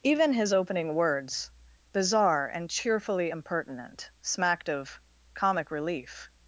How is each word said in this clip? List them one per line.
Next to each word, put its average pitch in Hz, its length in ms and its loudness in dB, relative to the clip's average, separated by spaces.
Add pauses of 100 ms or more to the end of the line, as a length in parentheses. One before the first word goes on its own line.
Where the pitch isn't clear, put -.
Even 294 300 4
his 214 180 2
opening 185 440 0
words, 143 560 0 (420)
bizarre 185 540 4
and 170 200 -8
cheerfully 202 640 0
impertinent, 151 840 -6 (120)
smacked 175 480 -2
of 139 320 -6 (340)
"comic 190 360 0
relief." 151 600 -6 (160)